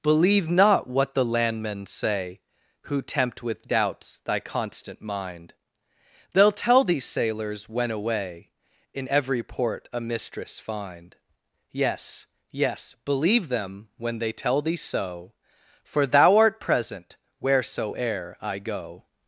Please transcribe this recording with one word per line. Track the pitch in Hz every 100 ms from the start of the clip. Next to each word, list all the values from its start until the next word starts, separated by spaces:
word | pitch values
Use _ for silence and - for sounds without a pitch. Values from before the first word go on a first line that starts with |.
"Believe | 151 156 185 202 160
not | 175 208 185 -
what | 127 135
the | -
landmen | 120 117 117 113 110 101
say | 98 - 113 101 90 95 _ _ _ _
Who | - 143
tempt | 131 147 123 -
with | 120 110 -
doubts | 117 104 85 - -
thy | - 104
constant | - 127 107 - - 95
mind; | 107 101 95 87 85 _ _ _ _ _ _ _ _
They'll | 190 208
tell | 202 226 254
thee, | 208 156
sailors, | - - 113 107 107 104 -
when | 113 120
away, | 110 107 110 95 85 - _ _ _ _
In | 139 131
every | 139 131 127
port | 110 - 117 104 -
a | 120
mistress | 117 117 - - 90 -
find; | - 107 98 87 87 _ _ _ _ _ _
Yes, | 135 131 98 - - - _ _
yes, | 135 139 107 - -
believe | - 139 165 233 156
them | 120 95 98 113 _
when | 117 117
they | 113
tell | - 123 139
thee | 151 170
so, | - 117 95 87 87 _ _ _ _ _
For | _ 147 139
thou | 143 160 208
art | 220 208
present | - 135 113 98 - - _ _
wheresoe'er | 131 135 120 - 110 - 123 98 87 -
I | 107 101
go. | 107 101 85 87 _ _